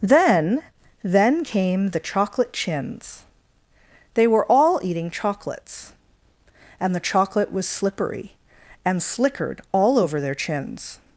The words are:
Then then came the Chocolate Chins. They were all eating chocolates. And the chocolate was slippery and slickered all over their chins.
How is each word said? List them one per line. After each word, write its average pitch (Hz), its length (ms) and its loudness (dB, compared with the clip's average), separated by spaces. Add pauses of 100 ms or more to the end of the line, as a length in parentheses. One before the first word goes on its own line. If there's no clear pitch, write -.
Then 226 600 4 (400)
then 214 400 4
came 190 480 0
the 170 80 -4
Chocolate - 540 -2
Chins. - 680 -8 (960)
They 233 100 6
were 220 220 2
all 302 360 4
eating 170 280 -4
chocolates. - 800 -8 (880)
And 185 160 -2
the 175 40 -4
chocolate 196 520 0
was 190 180 -6
slippery - 640 -6 (500)
and 180 200 0
slickered 233 600 -4 (120)
all 220 260 4
over 151 220 0
their 143 140 -4
chins. - 680 -8 (160)